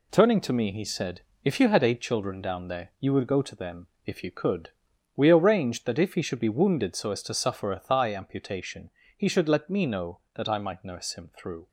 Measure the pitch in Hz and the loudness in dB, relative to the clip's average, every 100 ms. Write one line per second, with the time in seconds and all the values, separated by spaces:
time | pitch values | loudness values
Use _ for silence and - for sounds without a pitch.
0 | _ - 226 214 - 123 107 98 101 - | _ 6 6 4 0 0 0 -4 -8 -6
1 | 95 87 _ _ 139 - 254 208 120 120 | -6 -6 _ _ -4 2 4 6 4 0
2 | - 113 98 95 95 90 90 87 87 _ | -2 -2 -2 -6 -6 -6 -6 -8 -10 _
3 | 135 139 123 139 135 107 90 85 95 _ | 2 2 2 0 0 -8 -10 -10 -18 _
4 | - - 90 - 135 90 80 _ _ _ | -12 -10 -12 -4 -2 -2 -6 _ _ _
5 | _ - 147 170 185 214 123 113 - 117 | _ 2 6 8 6 2 0 -4 -4 0
6 | 170 - - 131 110 110 202 160 98 - | 0 -2 -4 -2 -2 2 2 2 -2 -4
7 | 110 98 - 110 131 - 101 95 - 110 | -6 -6 -6 -2 -2 -2 -6 -6 0 0
8 | 117 98 92 95 - 95 - 90 85 _ | 0 -4 -10 -12 -8 -8 -8 -14 -16 _
9 | _ _ 196 202 156 151 - 196 156 98 | _ _ 2 2 2 0 0 -2 -2 -2
10 | 87 87 _ - 107 104 98 90 95 87 | -4 -10 _ -8 -4 -4 -4 -10 -12 -10
11 | - - 90 - 101 82 85 | -10 -12 -16 -12 -10 -10 -12